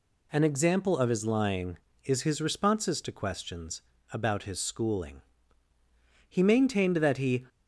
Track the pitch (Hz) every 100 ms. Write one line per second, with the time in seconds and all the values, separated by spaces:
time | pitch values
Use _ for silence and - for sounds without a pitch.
0 | _ _ _ 151 156 135 170 190 196 160
1 | 120 113 110 107 104 95 90 87 _ _
2 | - 131 156 147 156 - 202 214 202 151
3 | - - 101 90 - 85 82 - _ _
4 | _ 113 110 104 - 87 - - 113 101
5 | 78 69 _ _ _ _ _ _ _ _
6 | _ _ _ - 190 240 262 202 185 170
7 | 151 131 135 123 127 _